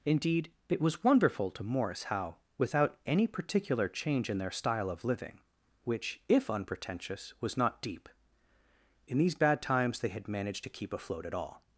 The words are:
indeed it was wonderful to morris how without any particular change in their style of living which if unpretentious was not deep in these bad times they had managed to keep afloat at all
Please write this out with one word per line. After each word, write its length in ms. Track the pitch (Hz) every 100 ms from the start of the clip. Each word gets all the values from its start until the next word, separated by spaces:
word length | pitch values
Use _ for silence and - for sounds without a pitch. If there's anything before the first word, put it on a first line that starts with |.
indeed 460 | - 151 165 165 160 _ _
it 120 | 151
was 220 | 160 -
wonderful 480 | 233 277 175 - 95
to 120 | -
morris 400 | 101 131 104 87
how 340 | - 101 87 - _ -
without 400 | 123 147 147 -
any 220 | - 165 220
particular 600 | - - 202 - 123 95
change 420 | - 156 135 113
in 80 | 98
their 140 | 95
style 380 | - 127 113 95
of 140 | 85
living 340 | 117 120 - - _ _ _ _
which 380 | - 113 - - -
if 220 | 262 -
unpretentious 840 | 107 95 98 - 92 - 98 - -
was 160 | 113 -
not 240 | 120 -
deep 280 | 117 85 - _ _ _ _ _ _ _ _ _ -
in 100 | 127
these 180 | 175
bad 260 | - 151 147
times 380 | - 131 123 -
they 100 | 113
had 180 | 101 101
managed 380 | 104 101 101
to 60 | -
keep 240 | - 101
afloat 320 | 98 - 85
at 80 | 85
all 300 | 90 73 - _